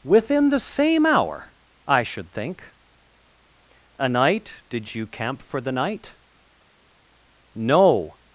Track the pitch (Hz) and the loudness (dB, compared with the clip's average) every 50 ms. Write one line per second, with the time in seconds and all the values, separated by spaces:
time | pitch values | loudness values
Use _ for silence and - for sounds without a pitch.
0 | _ 131 185 226 220 - 285 294 285 285 285 269 - - - - 294 311 330 320 | _ 4 4 4 4 2 2 2 2 2 2 0 -2 -4 -2 0 0 2 2 2
1 | 311 320 294 180 101 80 73 71 - - _ _ _ _ _ _ _ - 143 127 | 2 4 4 2 2 0 -6 -12 -16 -20 _ _ _ _ _ _ _ 0 0 0
2 | 113 - - 110 90 80 - 110 104 147 185 - - - _ _ _ _ _ _ | 0 -2 -10 -12 -12 -10 -10 -8 -8 -8 -10 -14 -18 -20 _ _ _ _ _ _
3 | _ _ _ _ _ _ _ _ _ _ _ _ _ _ _ _ _ _ _ - | _ _ _ _ _ _ _ _ _ _ _ _ _ _ _ _ _ _ _ -4
4 | 135 127 123 123 131 151 196 220 - - - - _ _ - 117 107 - - 113 | -4 -2 2 2 2 2 2 0 -6 -14 -20 -20 _ _ -8 -8 -8 -8 -8 -10
5 | 110 107 - - 113 120 135 127 - _ - 139 120 131 127 127 131 185 220 - | -10 -10 -8 -8 -6 -6 -6 -10 -12 _ -10 -6 -6 -4 -4 -4 -4 -4 -6 -10
6 | - - - _ _ _ _ _ _ _ _ _ _ _ _ _ _ _ _ _ | -14 -20 -20 _ _ _ _ _ _ _ _ _ _ _ _ _ _ _ _ _
7 | _ _ _ _ _ _ _ _ _ _ _ 110 110 117 143 175 196 185 131 101 | _ _ _ _ _ _ _ _ _ _ _ -6 0 2 4 6 6 4 4 2
8 | 80 78 - _ _ _ | -2 -6 -12 _ _ _